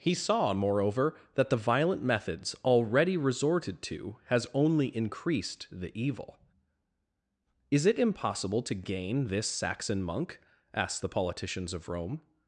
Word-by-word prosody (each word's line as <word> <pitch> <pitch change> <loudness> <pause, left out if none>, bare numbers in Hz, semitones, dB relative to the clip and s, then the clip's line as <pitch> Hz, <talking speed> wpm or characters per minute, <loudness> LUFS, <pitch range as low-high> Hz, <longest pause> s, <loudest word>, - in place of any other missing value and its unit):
He 175 +2 +3
saw, 175 - +2
moreover, 100 +9 +2 0.2
that 135 0 +2
the 130 - +5
violent 135 - +2
methods 125 -5 -1
already 130 - +5
resorted 140 - 0
to - - -8
has 120 -1 +2
only 145 0 +4
increased 110 -2 -3
the 90 -1 -10
evil. 125 +6 -5 1.3
"Is 145 +3 +4
it 215 +3 +5
impossible 110 - 0
to - - -3
gain 95 +7 -3
this 105 +2 -1
Saxon 95 - -2
monk?" 85 -2 -5 0.3
asked - - -1
the - - -3
politicians 90 -1 -3
of 85 -3 -9
Rome. 90 - -6
120 Hz, 135 wpm, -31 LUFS, 100-150 Hz, 1.3 s, the